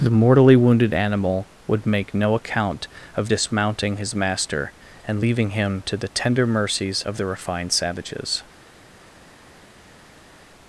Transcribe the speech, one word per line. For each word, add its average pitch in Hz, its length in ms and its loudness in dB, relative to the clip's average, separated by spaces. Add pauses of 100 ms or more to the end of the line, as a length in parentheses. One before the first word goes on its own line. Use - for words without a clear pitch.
The 123 60 2
mortally 131 460 8
wounded 120 400 4
animal 98 520 -2 (200)
would 107 180 -2
make 104 300 -2
no 104 180 2
account 104 540 -4 (280)
of 104 140 -4
dismounting 104 720 -2
his 101 180 -8
master 92 560 -4 (340)
and 104 160 -4
leaving 117 340 0
him 98 340 -4
to - 100 -6
the 101 140 -8
tender 123 360 -2
mercies 104 560 -2
of 104 180 -8
the 98 80 -4
refined 87 460 -6
savages. - 720 -6 (2250)